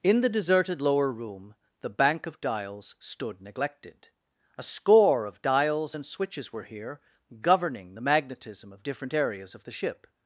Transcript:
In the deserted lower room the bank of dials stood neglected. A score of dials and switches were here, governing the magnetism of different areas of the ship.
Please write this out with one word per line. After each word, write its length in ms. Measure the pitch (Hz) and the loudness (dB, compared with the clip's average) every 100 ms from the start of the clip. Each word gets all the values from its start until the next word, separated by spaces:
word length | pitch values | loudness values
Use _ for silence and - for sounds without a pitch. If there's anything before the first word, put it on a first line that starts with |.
In 180 | 180 233 | 4 4
the 80 | 240 | 2
deserted 520 | 214 165 185 180 160 | 0 4 4 4 0
lower 300 | 143 143 139 | 2 4 2
room 420 | 113 113 95 101 - _ _ | -2 -10 -12 -16 -20 _ _
the 80 | 120 | -10
bank 360 | 101 139 160 | 2 2 2
of 160 | - 143 | -6 -6
dials 540 | 135 110 98 101 - - | -4 -4 -6 -10 -14 -14
stood 400 | - - 120 95 | -10 -6 -8 -8
neglected. 640 | 98 117 131 _ 87 _ - _ _ _ _ - | -12 -4 -6 _ -20 _ -20 _ _ _ _ -8
A 60 | |
score 640 | - - - 220 196 127 | -4 -2 6 8 8 4
of 160 | 104 98 | -2 -4
dials 520 | 135 135 151 151 156 | 0 2 2 -2 -4
and 140 | 151 | -8
switches 480 | 143 - 190 - 123 | -10 -6 -6 -6 -10
were 120 | 113 | -10
here, 360 | 98 110 113 147 _ _ _ 117 | -12 -12 -12 -14 _ _ _ -4
governing 540 | 165 180 170 117 90 | 4 4 2 -6 -12
the 80 | 98 | -6
magnetism 720 | 131 151 135 131 117 104 101 | 2 2 2 -14 -12 -14 -16
of 100 | 98 | -12
different 320 | 143 131 131 | -10 -8 -4
areas 400 | 151 135 98 95 | -2 -2 -4 -12
of 80 | 107 | -14
the 60 | - | -12
ship. 360 | - 175 - _ _ | -6 -6 -6 _ _